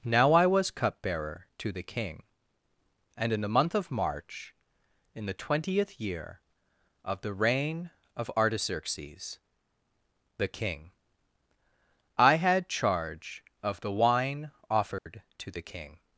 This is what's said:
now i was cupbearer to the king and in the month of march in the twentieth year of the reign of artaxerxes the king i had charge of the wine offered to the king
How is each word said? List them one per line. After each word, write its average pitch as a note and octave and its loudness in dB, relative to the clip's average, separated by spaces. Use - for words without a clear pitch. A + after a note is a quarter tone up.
now A#2+ 6
i F3 8
was F#3+ 2
cupbearer E2+ -2
to G#2+ -4
the F2+ -8
king F2 -8
and A#2 -2
in G#2+ 0
the G#2 -4
month D#3 4
of G3+ -2
march E2+ -4
in G#2+ -8
the G2 -4
twentieth F#3 -2
year E2+ -6
of G2 -4
the G#2 -6
reign C#3 0
of - -6
artaxerxes F#2 -2
the G2+ -2
king E2+ -8
i C3+ 8
had F3+ 2
charge E2 -2
of G2+ -4
the G#2+ -4
wine B2+ 2
offered G2+ -2
to - -10
the E2+ -8
king D#2+ -14